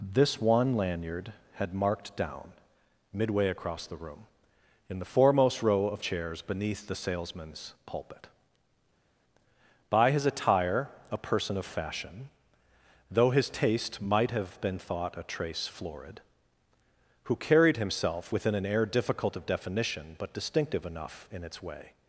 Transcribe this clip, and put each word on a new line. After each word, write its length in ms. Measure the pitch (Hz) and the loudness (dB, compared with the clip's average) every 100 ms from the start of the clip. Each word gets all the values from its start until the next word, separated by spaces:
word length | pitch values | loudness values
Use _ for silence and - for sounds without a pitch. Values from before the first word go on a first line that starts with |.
This 400 | 98 107 143 - | 0 4 4 4
one 340 | 110 113 127 | 4 4 4
Lanyard 560 | 120 92 85 82 85 92 - _ | 2 0 -2 -4 -8 -8 -16 _
had 220 | - 95 | -6 -4
marked 400 | 98 101 107 - | 0 0 0 -6
down 380 | - 98 69 87 - _ _ _ _ _ | -6 -6 -6 -16 -20 _ _ _ _ _
midway 360 | 98 110 101 98 | -4 0 2 0
across 360 | 90 90 85 | 0 -6 -8
the 120 | - 82 | -10 -12
room, 280 | 80 76 110 _ _ _ _ _ _ | -12 -14 -20 _ _ _ _ _ _
in 80 | 92 | -8
the 80 | |
foremost 560 | 90 131 135 139 131 - | 0 6 8 8 4 4
row 260 | 113 101 101 | 4 4 2
of 140 | 101 | -2
chairs 420 | - 87 82 82 | -4 -4 -4 -8
beneath 460 | - 95 104 101 - | -6 -4 -2 -4 -6
the 80 | |
salesman's 760 | 92 - 87 85 87 80 76 - - | -6 -4 -4 -6 -10 -14 -14 -16 -18
pulpit: 440 | - 76 - - - _ _ _ _ _ _ _ _ _ _ _ _ _ _ _ _ | -12 -10 -10 -18 -20 _ _ _ _ _ _ _ _ _ _ _ _ _ _ _ _
by 220 | 107 123 | 6 6
his 140 | 147 139 | 6 0
attire 640 | - - 95 90 107 139 - - | 2 4 4 4 0 -2 -12 -10
a 60 | 107 | -8
person 400 | - 107 - 98 | -2 -2 0 -4
of 80 | - | -4
fashion 640 | - 78 - - 90 135 _ _ _ _ _ _ _ _ | -6 -6 -8 -10 -14 -16 _ _ _ _ _ _ _ _
(though 200 | 101 123 | 4 6
his 180 | 135 123 | 4 0
taste 520 | - 131 117 - - | 0 2 2 -2 -8
might 300 | 101 104 120 | 2 2 2
have 300 | 117 92 - | -2 -6 -4
been 180 | 101 92 | -4 -4
thought 380 | - 87 87 - | -6 -4 -4 -8
a 60 | |
trace 440 | - - 82 80 - | -10 -6 -6 -6 -8
florid) 540 | - 87 73 71 110 _ _ _ _ _ _ _ _ _ _ | -8 -10 -10 -14 -18 _ _ _ _ _ _ _ _ _ _
who 120 | - 117 | -4 -4
carried 400 | - 156 165 110 | 4 6 6 4
himself 580 | 101 - 87 85 - | -2 0 -2 -2 -4
within 220 | 107 110 | -2 0
an 140 | 104 98 | 0 0
air 180 | 107 107 | 0 2
difficult 500 | 123 120 127 107 - | 0 0 -2 -2 -2
of 120 | 85 | -4
definition 680 | 90 - 101 113 85 78 80 | -4 -2 -2 -2 -6 -12 -12
but 140 | 101 | -10
distinctive 520 | - - 156 151 90 85 | -8 -2 -2 0 -4 -4
enough 420 | 82 76 - - | -10 -12 -14 -14
in 100 | 95 | -12
its 180 | 85 - | -10 -10
way. 340 | 90 71 - _ | -10 -12 -16 _